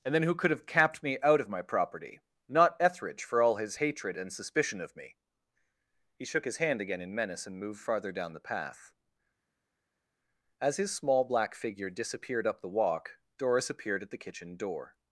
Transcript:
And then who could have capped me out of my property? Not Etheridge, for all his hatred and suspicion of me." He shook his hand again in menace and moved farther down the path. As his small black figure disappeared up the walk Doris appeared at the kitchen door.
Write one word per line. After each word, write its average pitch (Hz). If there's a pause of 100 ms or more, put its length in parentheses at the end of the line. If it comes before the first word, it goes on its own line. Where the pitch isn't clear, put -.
And 139
then 160
who 170
could 170
have 143
capped 156
me 135
out 147
of 101
my 92
property? 87 (280)
Not 156
Etheridge, 180
for 120
all 117
his 107
hatred 143
and 92
suspicion -
of 82
me." 69 (1000)
He 135
shook -
his 120
hand 147
again 95
in 90
menace 104
and 92
moved 104
farther 104
down 87
the 80
path. - (1700)
As 143
his 196
small 131
black 113
figure 98
disappeared 113
up -
the 92
walk 92 (160)
Doris 127
appeared 98
at 101
the -
kitchen 87
door. 87 (160)